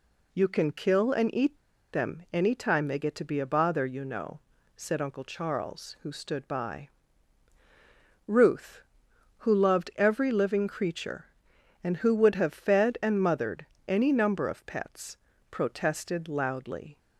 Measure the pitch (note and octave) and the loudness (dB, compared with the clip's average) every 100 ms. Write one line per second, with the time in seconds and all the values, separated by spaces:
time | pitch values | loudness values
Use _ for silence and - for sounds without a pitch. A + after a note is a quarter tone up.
0 | _ _ _ F#3 F#3+ F#3+ D#3 - - F#3+ | _ _ _ 0 0 2 0 0 2 2
1 | A3+ - A3+ - C#4 _ _ _ _ - | 2 0 0 0 -2 _ _ _ _ -4
2 | A2+ D#3+ - F3 F#3+ B3 A#3 D#3+ D3 C#3 | -4 -6 -6 0 0 0 0 0 0 -2
3 | D3+ - D#3 D3 C3 D3+ E3+ D#3+ C3 C3 | -4 -6 -6 -4 0 2 2 0 -2 -6
4 | C3+ A2 - D3+ _ _ _ _ - D3+ | -8 -8 -8 -14 _ _ _ _ -4 -4
5 | C#3+ C3+ C3 - E3 C#3 - - - - | -4 -6 -14 -8 -4 -4 -4 -10 -18 -12
6 | D#3 - - D3 - C3+ A#2 C#2+ C#3+ _ | -12 -12 -8 -8 -6 -6 -6 -10 -14 _
7 | _ _ _ _ _ _ _ _ _ _ | _ _ _ _ _ _ _ _ _ _
8 | _ _ - A3 G#3+ - - - _ _ | _ _ 0 6 6 4 -10 -20 _ _
9 | _ _ _ _ A#3 G3+ G3 F#3 F#3 - | _ _ _ _ 2 4 4 2 0 2
10 | G#3 G#3+ C4+ G#3+ G3 G3+ G3+ - F3+ E3 | 2 2 0 2 2 0 -2 -2 -4 -4
11 | - - - _ _ _ _ _ F3 E3+ | -10 -10 -14 _ _ _ _ _ -4 0
12 | A#3 A3 A3 G3+ E3 - - G3 A3+ - | 2 6 4 6 -2 -2 2 4 4 0
13 | G#3+ G#3 F#3 D3 A2+ F2+ - _ - F#3+ | -2 2 2 2 -2 -6 -14 _ -2 0
14 | C4+ C4 G#3 F#3+ B2 - - - - - | 2 4 2 2 -2 -4 -8 -10 -10 -14
15 | - - _ _ _ - C3+ - D#3+ D#3 | -16 -18 _ _ _ -4 -4 0 -2 -2
16 | - F3 D#3+ C#3+ C3 C3 B2 E2+ - C#3+ | -6 -6 -4 -2 -2 -4 -8 -10 -12 -20
17 | _ | _